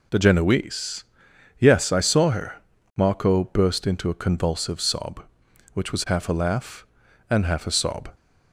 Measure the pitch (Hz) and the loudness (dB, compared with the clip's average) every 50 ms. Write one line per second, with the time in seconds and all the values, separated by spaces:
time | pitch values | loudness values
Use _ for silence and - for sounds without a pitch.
0 | _ _ - 104 95 98 92 85 82 90 120 - - - - - - - - - | _ _ -2 4 6 6 6 6 4 2 2 0 0 -6 -10 -10 -10 -10 -12 -14
1 | - _ _ _ _ _ _ _ _ _ _ _ 123 143 127 98 - - 92 92 | -16 _ _ _ _ _ _ _ _ _ _ _ 6 6 6 6 2 0 0 0
2 | 92 - - 151 165 165 117 92 82 - - - _ _ _ _ _ _ _ - | 0 2 2 2 2 2 0 -2 -6 -10 -14 -18 _ _ _ _ _ _ _ 0
3 | 95 98 95 - - 98 95 95 90 - _ 104 95 92 - - - 98 92 - | 2 2 0 2 2 2 2 2 0 0 _ 2 2 2 2 -2 -2 -4 -4 -2
4 | - 87 85 _ - 95 87 80 - 85 80 - - - 85 - - - - - | -4 -6 -6 _ -2 -2 0 0 0 -2 -2 -4 -6 -8 -8 -6 -4 -6 -4 -6
5 | - - - - - _ _ _ _ _ _ _ _ _ _ 98 90 - - 90 | -8 -10 -12 -14 -20 _ _ _ _ _ _ _ _ _ _ -6 -6 -4 -6 -6
6 | - - 90 87 - - 87 82 85 87 95 127 - - - - - _ _ _ | -2 -2 -2 -2 -2 -2 -2 -2 -2 -2 -2 -4 -6 -10 -20 -20 -20 _ _ _
7 | _ _ _ _ _ _ 120 107 90 85 87 80 - - - - - - - - | _ _ _ _ _ _ 0 0 0 0 -2 -4 -4 -4 -4 -2 -4 -4 -6 -8
8 | - - - _ _ _ _ _ _ _ | -14 -16 -20 _ _ _ _ _ _ _